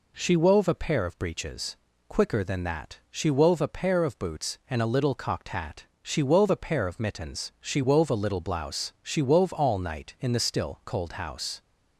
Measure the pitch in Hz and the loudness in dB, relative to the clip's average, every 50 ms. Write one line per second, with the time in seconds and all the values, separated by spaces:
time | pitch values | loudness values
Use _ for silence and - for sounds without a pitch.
0 | _ _ _ - - - 180 165 156 185 196 208 190 - 151 _ - - 160 120 | _ _ _ -6 2 2 4 6 6 6 6 6 4 2 -2 _ -2 0 0 0
1 | 92 87 - _ 101 85 80 - - 73 64 58 - - - _ _ _ _ _ | 0 -2 -4 _ -6 -4 -4 -6 -8 -10 -10 -8 -10 -10 -10 _ _ _ _ _
2 | _ _ - - 208 - - 107 95 87 98 90 90 87 80 78 - _ - - | _ _ 2 2 2 4 2 -2 0 0 -2 -2 -2 -4 -4 -6 -8 _ -20 -20
3 | _ _ - - - 156 139 131 156 170 180 147 156 - - - - 185 190 175 | _ _ -10 -2 0 2 4 6 6 6 6 2 -2 -4 -4 -4 -2 0 0 2
4 | 165 143 - _ 101 85 78 78 - - - _ _ _ 131 117 113 113 117 139 | 0 -2 -4 _ -8 -8 -6 -6 -8 -8 -10 _ _ _ -2 0 0 2 2 2
5 | 135 143 120 - - - 101 - _ - - 92 80 76 - - - _ _ _ | 2 2 -2 -2 -4 -4 -4 -4 _ -6 -6 -6 -6 -6 -12 -16 -20 _ _ _
6 | _ - - 170 143 127 156 185 214 196 175 - - - 165 135 101 90 87 - | _ -4 -2 0 2 4 4 4 4 4 2 -2 -2 -4 -2 -2 -2 -2 -4 -4
7 | 110 104 - - 82 73 67 - - - _ _ - - - 147 127 127 139 156 | -4 -4 -4 -6 -10 -10 -8 -10 -10 -12 _ _ -10 -4 -2 0 2 4 4 4
8 | 165 - 131 104 101 104 98 90 82 98 90 82 76 71 - - - - _ _ | 4 4 2 0 0 0 -2 -2 -2 -4 -4 -4 -4 -6 -6 -8 -8 -8 _ _
9 | _ - - 160 143 123 147 175 190 175 - - 151 131 107 95 90 82 78 76 | _ -4 -2 0 2 4 4 4 4 2 0 0 0 0 0 0 -2 -4 -6 -8
10 | - - - _ - 123 120 113 - - - - 92 71 - _ _ - - 98 | -12 -16 -12 _ -2 0 0 0 0 0 -2 -2 -4 -4 -8 _ _ -6 -4 -4
11 | 87 80 - - 87 78 64 - - - - - _ _ _ _ _ _ _ | -4 -4 -8 -8 -8 -8 -8 -8 -10 -10 -10 -12 _ _ _ _ _ _ _